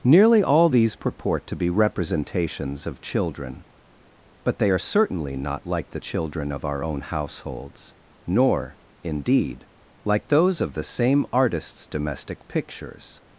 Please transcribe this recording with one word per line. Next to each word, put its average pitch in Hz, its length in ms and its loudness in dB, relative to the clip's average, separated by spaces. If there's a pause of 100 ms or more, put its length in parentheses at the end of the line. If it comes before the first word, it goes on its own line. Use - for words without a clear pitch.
Nearly 202 400 8
all 165 260 4
these 117 280 4
purport - 540 -2
to 82 80 -4
be 87 120 0
representations 85 1160 0
of 71 140 -8
children, 80 640 -4 (800)
but - 120 -2
they 104 120 2
are 92 100 4
certainly 82 560 0
not 71 320 -4
like 87 220 -2
the 80 100 -8
children 78 540 -4
of 67 120 -6
our 71 220 -4
own 76 180 -2
households, 71 960 -8 (320)
nor, 90 500 2 (240)
indeed, 76 640 -2 (380)
like 104 240 0
those 175 320 2
of 76 140 -2
the 76 100 -4
same 131 480 0
artist's 113 560 -2
domestic 76 600 -6
pictures. - 720 -10 (180)